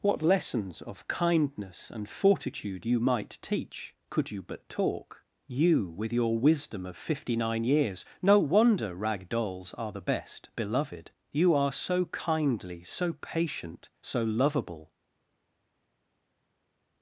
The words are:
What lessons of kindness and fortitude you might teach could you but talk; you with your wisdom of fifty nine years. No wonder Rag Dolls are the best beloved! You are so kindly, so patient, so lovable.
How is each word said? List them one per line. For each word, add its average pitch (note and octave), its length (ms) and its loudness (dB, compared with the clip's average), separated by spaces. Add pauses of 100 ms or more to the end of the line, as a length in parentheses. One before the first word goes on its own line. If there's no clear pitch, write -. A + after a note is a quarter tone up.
What G3 220 0
lessons C#3 580 0
of - 260 -12
kindness D3 840 0
and G#2+ 160 -6
fortitude A2+ 800 0
you A#2+ 120 2
might A#2+ 440 0
teach - 500 -6 (160)
could - 220 -2
you G2+ 100 -6
but - 260 -10
talk; - 560 -4 (220)
you C3 480 2
with G#2 180 -4
your A#2 280 2
wisdom A#2+ 480 2
of F2+ 100 -8
fifty - 380 -2
nine A2+ 280 0
years. A#2+ 400 0 (160)
No G3+ 200 6
wonder E3 560 4
Rag F#2+ 340 -2
Dolls F#2+ 460 -2
are G#2+ 160 -6
the G2 100 -8
best - 540 -4
beloved! A2 560 -2 (200)
You E3+ 220 4
are C#3 180 2
so F3+ 340 -2
kindly, C3 760 -2
so F3 380 -4
patient, - 680 -4 (120)
so - 220 -2
lovable. A2+ 680 0 (2000)